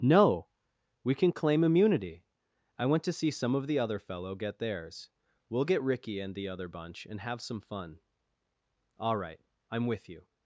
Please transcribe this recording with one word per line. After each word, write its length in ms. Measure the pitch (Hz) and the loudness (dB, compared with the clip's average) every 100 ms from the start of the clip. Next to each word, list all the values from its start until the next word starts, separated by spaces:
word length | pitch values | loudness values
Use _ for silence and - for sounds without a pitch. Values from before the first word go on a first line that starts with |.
"No, 440 | 123 175 185 87 - _ _ _ _ _ | 8 8 8 4 -4 _ _ _ _ _
we 100 | 120 | -2
can 180 | 139 180 | 4 2
claim 320 | - 156 151 | 4 2 4
immunity. 600 | 165 165 214 151 92 80 _ _ _ _ _ - | 6 6 6 4 -2 -12 _ _ _ _ _ -4
I 100 | 127 | 0
went 160 | 156 | 2
to 100 | 185 | 0
see 160 | 165 160 | -2 -2
some 240 | - 120 | 0 0
of 140 | 135 139 | 0 0
the 100 | 143 | 0
other 220 | 113 104 | 0 -4
fellow 340 | - 90 92 | -6 -8 -6
get 240 | 98 104 - | -4 -6 -4
theirs. 520 | 117 95 82 - - _ _ _ _ | -4 -4 -8 -16 -18 _ _ _ _
We'll 160 | 117 | -2
get 180 | 151 180 | 0 0
Ricky 360 | 131 127 - 98 | 0 -2 -4 -6
and 140 | 98 | -6
the 140 | 95 98 | -6 -6
other 200 | 92 90 | -6 -8
bunch 380 | 82 82 - | -10 -12 -14
and 160 | - 107 | -12 -10
have 180 | 113 120 | -8 -8
some 220 | - 113 | -8 -10
fun." 380 | - 101 85 78 _ _ _ _ _ _ _ _ _ _ | -8 -10 -10 -16 _ _ _ _ _ _ _ _ _ _
"All 180 | 113 | -2
right; 240 | 110 85 - _ _ _ | -2 -4 -12 _ _ _
I'm 160 | 117 | -4
with 240 | 120 110 - | -2 -4 -8
you." 160 | 82 _ _ | -18 _ _